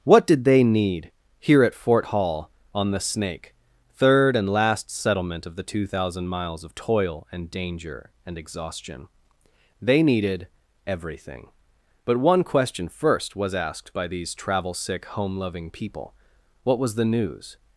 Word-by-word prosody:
What 225 Hz, +2 st, +9 dB
did 150 Hz, -8 st, +4 dB
they 130 Hz, -1 st, +8 dB
need, 100 Hz, -7 st, +1 dB, 0.3 s
here 145 Hz, -4 st, +7 dB
at -, -, +2 dB
Fort 115 Hz, -2 st, +3 dB
Hall, 85 Hz, -7 st, -2 dB, 0.2 s
on 100 Hz, 0 st, -1 dB
the 100 Hz, 0 st, -2 dB
Snake, 100 Hz, -6 st, -4 dB, 0.4 s
third 135 Hz, 0 st, +6 dB
and 100 Hz, -4 st, +1 dB
last 110 Hz, +1 st, +1 dB
settlement 90 Hz, -6 st, -2 dB
of 85 Hz, -2 st, -13 dB
the 95 Hz, -, -8 dB
two 105 Hz, +2 st, -4 dB
thousand 95 Hz, -2 st, -4 dB
miles 90 Hz, -3 st, -6 dB
of -, -, -17 dB
toil 95 Hz, -8 st, -2 dB
and 85 Hz, -1 st, -11 dB
danger 85 Hz, -3 st, -9 dB, 0.2 s
and 85 Hz, -, -11 dB
exhaustion? 80 Hz, 0 st, -11 dB, 0.7 s
They 130 Hz, +5 st, +5 dB
needed 105 Hz, -, +2 dB, 0.4 s
everything. 85 Hz, -5 st, -9 dB, 0.6 s
But 120 Hz, 0 st, +2 dB
one 175 Hz, +7 st, +5 dB
question 130 Hz, -, 0 dB
first -, -, 0 dB
was 100 Hz, -1 st, -3 dB
asked 90 Hz, -, -6 dB
by -, -, -4 dB
these 85 Hz, -3 st, -7 dB
travel 95 Hz, -2 st, -3 dB
sick -, -, -5 dB
home 95 Hz, -2 st, -5 dB
loving 90 Hz, -3 st, -8 dB
people: 110 Hz, -3 st, -11 dB, 0.5 s
What 130 Hz, 0 st, +2 dB
was 130 Hz, -4 st, -2 dB
the 115 Hz, +1 st, 0 dB
news? 110 Hz, -3 st, -3 dB
100 Hz, 155 wpm, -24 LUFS, 90-115 Hz, 0.7 s, What